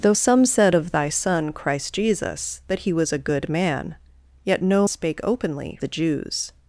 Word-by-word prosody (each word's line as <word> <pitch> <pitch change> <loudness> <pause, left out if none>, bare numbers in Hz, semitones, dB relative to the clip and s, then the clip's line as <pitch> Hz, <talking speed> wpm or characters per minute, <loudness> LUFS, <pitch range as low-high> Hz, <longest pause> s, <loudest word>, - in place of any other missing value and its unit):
Though 205 0 +5
some 250 +4 +5
said 210 -8 +5
of 170 0 0
thy 150 -3 0
Son, 160 -1 0
Christ 140 -2 -4
Jesus, 210 -1 -2
that 190 0 -1
he 185 -1 -2
was 165 -2 0
a 150 - -1
good 145 +4 -3
man, 165 -2 -2 0.5
yet - - +1
no 195 +2 +4
spake 165 -5 -3
openly 200 - -4
the - - -4
Jews. 155 - -3
170 Hz, 180 wpm, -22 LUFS, 150-200 Hz, 0.5 s, Though